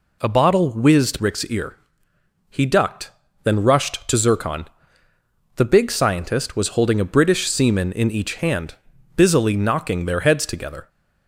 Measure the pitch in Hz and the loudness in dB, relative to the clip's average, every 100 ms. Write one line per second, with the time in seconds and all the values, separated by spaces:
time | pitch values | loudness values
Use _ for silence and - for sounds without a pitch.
0 | _ _ 117 113 156 185 160 113 131 156 | _ _ -2 2 4 2 0 2 4 4
1 | 123 - 104 - - 107 98 _ _ _ | 2 -2 -4 -4 -6 -6 -6 _ _ _
2 | _ _ _ _ _ - 135 190 117 - | _ _ _ _ _ -4 0 2 0 -6
3 | - _ _ _ 113 104 107 139 - - | -20 _ _ _ -2 2 4 2 0 -10
4 | - 120 117 110 82 76 80 _ _ _ | -4 0 2 0 -2 -8 -12 _ _ _
5 | _ _ _ _ _ - 120 196 233 - | _ _ _ _ _ -2 4 4 2 -2
6 | 120 90 85 120 - - 98 - 117 107 | 0 -2 -4 -6 -4 -4 -2 0 0 0
7 | 92 135 165 180 - - 131 101 90 101 | 2 2 2 0 -4 0 0 0 -2 -2
8 | 113 110 98 - 165 101 82 - _ _ | -2 -2 -6 -6 -4 -4 -8 -18 _ _
9 | _ - 185 160 110 101 104 127 - 90 | _ 2 4 4 0 0 -2 -2 -4 -4
10 | 87 87 151 151 - 85 71 - - _ | -4 0 0 0 -2 -8 -12 -14 -18 _
11 | _ _ | _ _